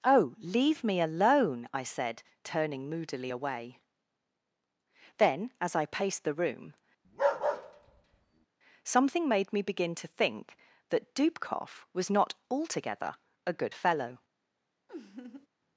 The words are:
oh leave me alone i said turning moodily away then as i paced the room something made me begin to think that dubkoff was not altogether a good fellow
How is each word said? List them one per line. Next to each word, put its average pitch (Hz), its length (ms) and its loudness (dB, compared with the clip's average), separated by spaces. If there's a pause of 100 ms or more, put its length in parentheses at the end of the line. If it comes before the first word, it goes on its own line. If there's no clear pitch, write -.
oh 214 360 6
leave 240 440 2
me 196 160 2
alone 165 720 4
i 135 120 -4
said 120 400 -4 (200)
turning 147 460 -2
moodily 147 420 -6
away 123 520 -8 (1400)
then 185 420 2
as 175 160 -2
i 156 100 2
paced - 380 -4
the 151 100 -2
room 151 400 -4 (2000)
something 277 440 2
made 202 240 2
me 202 120 0
begin 175 320 -2
to - 120 -12
think - 500 -4 (340)
that - 240 -2
dubkoff - 760 -2
was 180 200 -4
not 202 240 2 (160)
altogether 170 640 -4 (320)
a 170 60 -2
good 151 220 -4
fellow 135 460 -2 (1600)